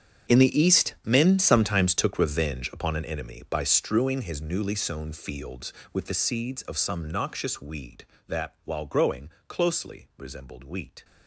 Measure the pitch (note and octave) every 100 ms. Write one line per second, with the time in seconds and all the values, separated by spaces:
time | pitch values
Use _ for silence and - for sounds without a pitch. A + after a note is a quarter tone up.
0 | _ _ - B2 C3 - F3 F3 - -
1 | - C3 E3+ F#3+ - A#2 G#2 G2+ F#2 -
2 | G2+ - D#2 D2 D#2 C2 - - E2 D#2
3 | C2 D2+ C2+ A1+ - D#2 D2+ - - A2
4 | C3 C3+ F2+ D2+ D2+ F#2 G2+ A2 - D#2
5 | D#2 D2+ - C#2+ C2 B1+ - - - F#2+
6 | - F#2+ - A#2 A#2+ C3 - - - E2+
7 | D#2 F#2+ C#3+ - - - C#2 D#2 A#1+ -
8 | - _ - E2 D#2+ _ - D#2 D2 C3+
9 | D3+ C2 C#2+ _ _ - F3 - A#1 G#1
10 | - - C2+ C#2 C2 B1 C2+ F#2 C2 -
11 | - _